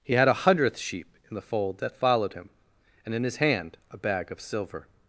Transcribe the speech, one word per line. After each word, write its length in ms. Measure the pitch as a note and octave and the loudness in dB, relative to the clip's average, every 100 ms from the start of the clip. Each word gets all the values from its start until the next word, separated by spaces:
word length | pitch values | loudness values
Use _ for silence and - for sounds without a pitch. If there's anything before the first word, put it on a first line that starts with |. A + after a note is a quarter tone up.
He 120 | - | 2
had 160 | A#2+ C3+ | 4 4
a 40 | |
hundredth 460 | A#2 - F3+ B2+ - | 4 4 4 2 0
sheep 380 | - F2+ - _ _ | -10 -10 -12 _ _
in 40 | |
the 80 | G#2+ | -12
fold 380 | - A2 G2 F#2+ | -4 -2 -2 -4
that 180 | A2+ - | -8 0
followed 380 | B2+ A#2+ G2 | 2 2 0
him, 160 | F2 F#2 _ _ _ _ _ | -8 -18 _ _ _ _ _
and 100 | - | -8
in 80 | A2+ | -4
his 140 | B2+ - | -4 0
hand 400 | D3+ A2 E2 - _ | 0 0 -4 -16 _
a 60 | G#2 | -6
bag 340 | G#2+ F#2+ E2+ | -2 -2 -4
of 100 | - | -12
silver. 460 | - A2 F#2 D#2+ - _ | -6 -6 -6 -10 -16 _